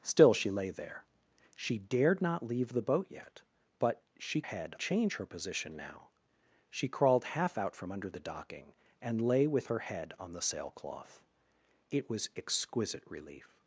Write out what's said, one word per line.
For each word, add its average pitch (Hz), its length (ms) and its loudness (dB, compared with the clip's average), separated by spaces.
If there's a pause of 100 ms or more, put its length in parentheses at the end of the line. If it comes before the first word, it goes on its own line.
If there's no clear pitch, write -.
Still 143 320 10
she - 160 0
lay 98 200 -2
there. - 360 -10 (500)
She - 220 -4
dared 127 440 2
not 170 240 0
leave 120 280 -2
the 123 80 2
boat 147 280 0
yet; - 320 -18 (380)
but 120 220 0 (160)
she - 240 -2
head 80 380 -8
change 208 360 0
her 98 100 -6
position 87 500 -8
now. 73 340 -14 (600)
She - 180 -4
crawled 127 360 6
half - 340 -2
out 98 180 -2
from 90 160 -8
under 98 180 -6
the 90 100 -10
docking, 76 540 -10 (280)
and 117 200 0
lay 127 260 4
with 143 200 0
her 117 120 -2
head 80 400 -8
on 90 140 -12
the 85 80 -8
sailcloth. - 840 -8 (680)
It 143 180 -2
was 110 260 -4
exquisite - 720 -4
relief! 73 480 -16 (100)